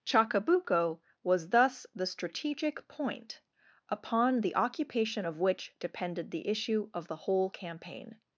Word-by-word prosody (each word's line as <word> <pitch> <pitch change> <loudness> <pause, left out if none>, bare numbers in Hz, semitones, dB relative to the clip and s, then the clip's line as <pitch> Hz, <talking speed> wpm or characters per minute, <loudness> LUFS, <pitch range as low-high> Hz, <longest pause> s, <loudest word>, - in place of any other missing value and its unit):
Chacabuco 220 - +4 0.2
was 180 -2 +2
thus 250 +3 +5
the 185 -5 -2
strategic 295 - -3
point 260 -6 -6 0.5
upon 240 +1 +2
the 205 - -1
occupation 225 - 0
of 165 -1 -5
which 185 +1 0
depended 175 -1 -5
the 165 - -5
issue 215 0 0
of 175 -1 -7
the 160 - -5
whole 190 +3 +1
campaign. 180 +5 -11
210 Hz, 130 wpm, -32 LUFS, 175-245 Hz, 0.5 s, thus